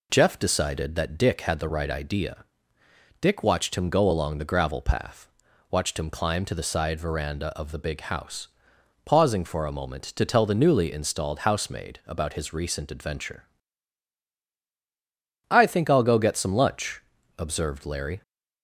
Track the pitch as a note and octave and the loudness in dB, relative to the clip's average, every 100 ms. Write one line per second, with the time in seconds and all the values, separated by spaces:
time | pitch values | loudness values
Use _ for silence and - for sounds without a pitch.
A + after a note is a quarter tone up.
0 | _ - F3+ - G2+ - D2+ D2 C#2 D#2+ | _ 4 4 2 -2 0 0 -2 -4 -2
1 | D#2+ D#2 B2 - - D#2+ D#2+ D#2 D2 C2+ | -4 2 2 2 -2 -2 -2 -2 -4 -6
2 | D2 G2+ C#2+ - - _ _ _ _ _ | -4 -4 -4 -8 -20 _ _ _ _ _
3 | _ _ F3+ G3+ A2 F2 - - F2+ F#2 | _ _ 0 2 2 2 0 -2 0 4
4 | G2+ E2 D2 D2+ D2+ F2+ D#2 C2+ - - | 4 2 0 -4 -2 0 0 0 0 0
5 | - - - _ _ _ _ F#2 F2+ - | -4 -18 -20 _ _ _ _ -2 -2 -4
6 | D#2+ - E2 E2+ F#2+ E2 - E2+ D#2+ D#2+ | -6 -2 -2 0 -2 -4 -2 -2 -2 -2
7 | E2 D#2+ D2 D2 D#2 - D2+ D2 E2 D2+ | -2 -4 -4 -6 -8 -8 -8 -6 -6 -8
8 | - F2+ - - - _ _ _ _ _ | -6 -8 -8 -14 -14 _ _ _ _ _
9 | - D3+ D#3 G#2 E2+ E2 D2+ C#2+ C2 C2 | 2 4 4 2 -2 -4 -4 -6 -8 -10
10 | - - - A#2+ G#2+ G#2 F3 B2+ E2 E2 | -10 -2 2 4 4 4 6 4 2 -2
11 | E2+ - D2 D2+ G#2+ G#2+ - - G1+ - | -6 -4 -4 0 0 0 -2 -8 -10 -16
12 | - D#2+ D2+ - D2+ D#2+ E2+ - D#2 C2 | -10 -4 -4 -4 -6 -6 -4 -4 -6 -8
13 | D#2 C#2+ - - _ _ _ _ _ _ | -8 -8 -10 -12 _ _ _ _ _ _
14 | _ _ _ _ _ _ _ _ _ _ | _ _ _ _ _ _ _ _ _ _
15 | _ _ _ _ _ G#3+ A3 F3+ D#3 C3+ | _ _ _ _ _ 6 6 4 4 6
16 | A#2+ A#2 G#2+ - F#2 G2+ C3 - - - | 6 6 4 2 0 2 2 2 -10 -10
17 | _ _ _ - D#2+ D#2+ D#2 C#2+ D2 C#2 | _ _ _ -10 -6 -2 -4 -4 -8 -6
18 | C#2 F#2+ _ _ _ _ | -6 -8 _ _ _ _